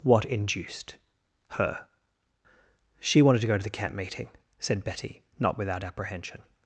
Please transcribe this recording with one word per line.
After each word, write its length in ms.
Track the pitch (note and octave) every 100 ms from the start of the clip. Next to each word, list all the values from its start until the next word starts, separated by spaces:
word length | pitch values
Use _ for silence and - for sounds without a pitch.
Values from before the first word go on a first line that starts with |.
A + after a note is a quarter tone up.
What 220 | C3 A2+
induced 720 | - A2+ G2+ G2+ E2+ - - - _ _ _ _ _ -
her" 280 | F#2+ - - _ _ _ _ _ _ _ _ _ _ _
"She 220 | - D3+
wanted 200 | C#3 B2
to 60 | A2+
go 100 | G#2
to 60 |
the 60 | G2+
camp 240 | - G#2
meeting," 360 | G2 F#2 - A2 - _ _
said 240 | - G2+
Betty, 400 | - - - - _ -
not 180 | G2 A2
without 260 | G2 F#2
apprehension. 600 | F#2 - F#2+ F#2 - - _ _